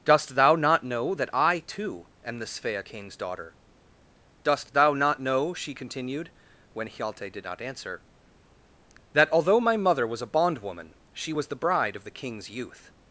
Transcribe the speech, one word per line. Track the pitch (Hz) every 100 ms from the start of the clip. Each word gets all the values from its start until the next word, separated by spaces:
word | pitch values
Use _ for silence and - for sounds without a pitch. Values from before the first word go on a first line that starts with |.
Dost | - 151 -
thou | 131 139
not | 165 151 160
know | 127 120 135
that | 180 131
I, | 127 156 175
too, | - - 208 90 87 _
am | - 117
the | 113
Svea | - 120 101
King's | 98 110 101 -
daughter? | 92 90 82 - _ _ _ _ _ _ _ _
Dost | 147 143 -
thou | 143 151
not | 139 143 147
know,' | 131 131 156
she | 175 -
continued, | - 123 135 127 139 165 _ _ - _
when | 110 110
Hjalte | - 110 104 101
did | 95
not | 92 90
answer,' | 123 131 98 87 _ _ _ _ _ _ _ _ _ - _
that | 147 151
although | 165 160 226
my | 233 220
mother | 185 143 113
was | 113
a | 117
bondwoman, | 156 175 139 101 85 80 - _
she | - -
was | 151 139
the |
bride | 131 170 175 110
of | 98
the | 101 -
King's | 127 110 95
youth | 110 104 - - _ _